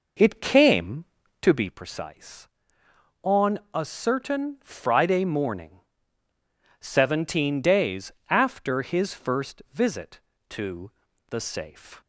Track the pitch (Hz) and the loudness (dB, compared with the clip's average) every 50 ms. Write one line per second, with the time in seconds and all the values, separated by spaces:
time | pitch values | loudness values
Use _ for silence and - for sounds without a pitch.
0 | _ _ _ - 202 214 - - - - - 269 302 285 156 90 82 90 117 156 | _ _ _ 4 4 4 4 -2 -6 4 6 8 8 8 6 4 0 -4 -10 -10
1 | 170 _ _ _ _ _ _ _ - - 160 127 104 90 _ - 92 - - - | -12 _ _ _ _ _ _ _ 2 4 4 4 0 -4 _ -14 -16 -12 -10 -10
2 | 80 76 71 _ - - - - - _ _ _ _ _ _ _ _ _ _ _ | -12 -12 -14 _ -20 -20 -20 -20 -20 _ _ _ _ _ _ _ _ _ _ _
3 | _ _ _ _ - 190 196 202 202 202 208 - _ _ - 156 156 - - - | _ _ _ _ -2 2 2 4 4 2 0 -4 _ _ -6 -6 -6 -6 -10 -4
4 | - 226 254 262 - - 285 277 285 294 277 _ _ - - - - 123 117 127 | -2 -2 -2 -2 -2 -4 -4 -4 -4 -8 -10 _ _ -20 -20 -4 0 4 4 4
5 | 160 175 185 185 190 185 151 143 143 123 104 90 82 76 80 - _ _ _ _ | 4 4 2 0 0 0 -2 -2 -2 -2 -4 -6 -10 -16 -20 -20 _ _ _ _
6 | _ _ _ _ _ _ _ _ _ _ _ _ _ _ _ _ - - - 139 | _ _ _ _ _ _ _ _ _ _ _ _ _ _ _ _ -18 -2 2 2
7 | 135 127 151 156 165 - - 165 143 143 143 139 127 165 190 202 170 104 92 98 | 2 2 2 -4 -4 -2 -2 -2 -2 -2 -2 0 2 2 2 2 0 -2 -6 -8
8 | - - - _ _ - 175 196 180 151 - - _ - 131 131 127 - - 175 | -12 -14 -20 _ _ -2 0 0 0 0 -4 -8 _ -4 -4 -4 -4 -2 -2 -2
9 | 202 190 - - - 127 127 135 135 - - _ - _ _ 147 233 233 139 101 | -2 -4 -8 -8 -4 -4 -4 -4 -4 -8 -14 _ -20 _ _ -2 -2 -2 -2 -6
10 | 80 _ - _ _ _ _ _ _ _ - - 104 98 90 87 92 101 _ _ | -12 _ -20 _ _ _ _ _ _ _ -10 -6 -6 -6 -6 -8 -12 -16 _ _
11 | _ _ _ _ _ _ - 113 - - - - 78 78 76 - - - - - | _ _ _ _ _ _ -8 -8 -8 -6 -8 -8 -10 -10 -16 -20 -20 -20 -20 -20
12 | _ | _